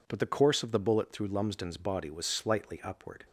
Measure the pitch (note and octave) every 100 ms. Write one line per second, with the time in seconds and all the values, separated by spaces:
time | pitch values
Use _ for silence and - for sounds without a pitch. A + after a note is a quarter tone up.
0 | _ G#2 - - C#3+ D3 A#2 A2 G2 A2
1 | - - G#2 G2+ G#2+ G2 F2+ E2 F#2+ F#2+
2 | D#2 D#2+ D#2+ - A2 A2 - E2+ F#2 F#2+
3 | - - -